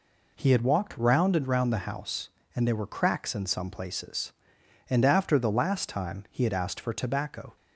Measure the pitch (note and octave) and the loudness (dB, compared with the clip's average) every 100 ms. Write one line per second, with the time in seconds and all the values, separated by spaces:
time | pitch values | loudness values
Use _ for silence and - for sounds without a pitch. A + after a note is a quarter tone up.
0 | _ _ _ - C#3 B2 A#2+ D#3+ - - | _ _ _ -2 4 4 4 0 0 0
1 | A#2+ C#3 F#3+ F3 C3 B2+ B2+ A2+ G2 G#2 | 4 4 4 2 2 0 2 0 -2 -8
2 | - - - _ _ - A#2 A2 G#2 - | -8 -10 -10 _ _ -2 0 0 -4 0
3 | F#3 F#3+ - G#2+ F#2+ - F#2 - F#2+ - | 0 0 -4 -6 -4 -4 -6 -6 -8 -8
4 | - - - _ _ _ _ _ _ B2 | -8 -10 -10 _ _ _ _ _ _ 4
5 | C3 F3 - C#3 A#2 G#2+ E3 G3 - G2+ | 6 4 4 2 4 0 0 -2 -4 -4
6 | F2+ F#2 - - A#2+ F2+ F2+ - - A2 | -6 -8 -12 -2 0 0 -2 -4 -6 -4
7 | A#2+ C#3 D3 - A2+ _ _ | -2 -2 -4 -8 -14 _ _